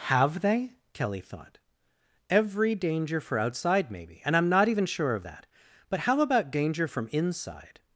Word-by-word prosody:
"Have 140 +6 +3
they?" 235 +5 +1 0.2
Kelly 100 -2 -4
thought. - - -17 0.7
"Every 215 +2 +3
danger 160 -4 -2
for 130 - -3
outside 125 - 0
maybe, 85 -3 -14
and 145 +3 +2
I'm 170 +1 +4
not 195 +3 +6
even 210 -4 +1
sure 150 -9 -1
of 100 -4 -8
that. 85 -4 -15 0.4
But 190 - -2
how 255 +4 +3
about 250 - +2
danger 155 +3 0
from 125 -7 -5
inside?" 170 +3 -4
165 Hz, 165 wpm, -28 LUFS, 130-200 Hz, 0.7 s, not